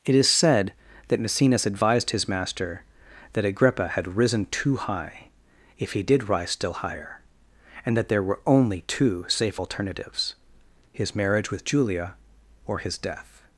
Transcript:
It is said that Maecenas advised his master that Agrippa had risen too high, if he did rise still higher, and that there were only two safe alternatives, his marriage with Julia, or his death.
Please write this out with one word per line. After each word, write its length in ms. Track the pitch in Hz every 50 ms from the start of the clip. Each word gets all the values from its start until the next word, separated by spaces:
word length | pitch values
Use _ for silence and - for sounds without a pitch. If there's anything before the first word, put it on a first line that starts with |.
| _
It 100 | - 131
is 140 | 135 131 -
said 440 | - - - 165 135 107 95 98 - _ _ - - - - -
that 100 | 123 113
Maecenas 460 | 113 107 - - 139 131 123 110 -
advised 460 | 107 101 104 110 107 117 120 120 -
his 160 | - 101 -
master 560 | - 98 92 90 - - - 92 87 85 - - _ _ _ - - - - - - -
that 120 | 110 104
Agrippa 440 | 101 98 - 131 127 - - 92 85
had 260 | - 95 87 92 90
risen 320 | 104 120 117 120 110 95
too 300 | - - - - 143 135
high, 500 | - - - 101 87 78 - - - - - _ _ _ _ _ _ _ _ _
if 160 | - 107 - -
he 100 | 107 95
did 260 | - 135 139 110 101
rise 220 | 101 85 87 -
still 220 | - - - 90 -
higher, 480 | - - 87 82 78 73 - - - _ _ _ _ _ _ _ _ _ - - - -
and 100 | 123 117
that 140 | 113 107 -
there 140 | 110 104 95
were 160 | 95 101 - _
only 360 | 156 139 135 127 110 95 87
two 440 | - - - - 143 120 92 87 87
safe 340 | - - - 117 104 - -
alternatives, 760 | 92 - - - 101 95 90 - - - - - - - - _ _ - - - _ _ _ _ _ _ _
his 220 | - 107 - -
marriage 360 | 107 101 98 101 107 101 -
with 140 | 104 92 -
Julia, 500 | - 143 143 135 107 92 85 87 90 - - - _ _ _ _ _ - _ -
or 140 | - 104 -
his 180 | - 95 87
death. 440 | - - 98 78 - - - - - _ _ _